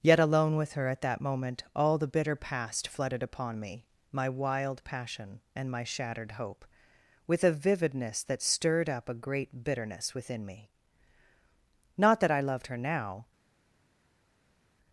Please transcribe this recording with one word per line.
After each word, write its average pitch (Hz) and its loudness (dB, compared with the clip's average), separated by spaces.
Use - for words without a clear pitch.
Yet 160 10
alone 156 6
with 151 -2
her 135 -2
at 131 -2
that 127 -2
moment 131 -4
all 156 4
the 151 0
bitter 151 0
past 123 -6
flooded 127 -4
upon 120 -6
me, 104 -10
my 135 -2
wild 135 -2
passion 120 -10
and 131 -4
my 120 -4
shattered 113 -6
hope, 104 -8
with 170 2
a 175 8
vividness 143 0
that - -4
stirred 165 2
up 127 -4
a 123 -4
great 131 -4
bitterness 113 -4
within 117 -6
me. 101 -14
Not 214 6
that 165 4
I 143 4
loved 135 -2
her 127 -6
now. 120 -4